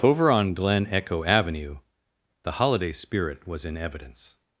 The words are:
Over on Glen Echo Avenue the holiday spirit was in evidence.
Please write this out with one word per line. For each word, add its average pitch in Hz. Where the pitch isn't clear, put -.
Over 151
on 101
Glen 98
Echo 92
Avenue 80
the 85
holiday 107
spirit 78
was 82
in 80
evidence. 76